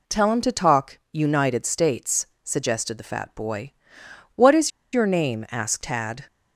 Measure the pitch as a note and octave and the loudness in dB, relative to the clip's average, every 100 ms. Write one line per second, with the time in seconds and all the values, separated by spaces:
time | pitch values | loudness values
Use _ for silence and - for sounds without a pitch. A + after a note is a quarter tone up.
0 | _ G#3 G#3+ A#3+ B3 - F3+ C#3 - - | _ 0 2 2 -2 2 4 4 2 -20
1 | _ D#3 D3+ D3 C#3 A#2+ - - E3 A#2 | _ -2 0 2 0 0 -4 0 0 0
2 | - - - _ - C#3+ C3 A2+ - A2 | -4 -6 -6 _ -8 -4 -2 -4 -6 -10
3 | - A#2 G2 - A2 G#2+ C3+ _ _ - | -8 -10 -10 -10 -8 -8 -10 _ _ -20
4 | - - _ - B3+ D#4+ D4+ _ _ B3 | -20 -20 _ 6 6 6 0 _ _ 0
5 | G#3 F3+ D3 A2+ A2+ A#2+ G#2+ - - A#2+ | 2 2 0 -4 -6 -6 -4 -6 -6 -6
6 | A2 B2 - _ _ | -6 -10 -16 _ _